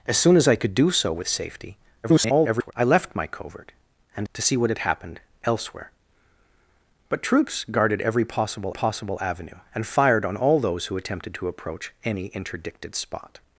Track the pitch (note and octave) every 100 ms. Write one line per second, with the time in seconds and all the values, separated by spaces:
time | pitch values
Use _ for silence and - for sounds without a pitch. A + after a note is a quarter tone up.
0 | - A#2 E3+ F3 C#3 A#2 A2+ G2 E3 E3+
1 | F#2+ E2 - - E2 - - - _ _
2 | A2+ D#3+ A2+ C#3+ C#3+ A2 - - B2 F3
3 | - - D#2 - E2+ - - _ _ _
4 | _ - G#2 - - C3 A#2 A2 F#2 -
5 | F2 E2 _ _ - A#2 - - - _
6 | _ _ _ _ _ _ _ _ _ _
7 | _ C3+ - C4+ D4 - - A2+ G#2+ G#2
8 | A2+ A#2 A2 - A2 - G2 - A2+ -
9 | G2+ F#2+ F#2+ F2 E2 - _ A#2 G#2+ -
10 | C#3 A2+ G2 G2+ C3 D#3 A2 F2 - F#2+
11 | - F#2 - - F2+ - - D#2+ - _
12 | A#2 G2+ F2+ G2 F2+ E2+ E2 _ - -
13 | - - - - _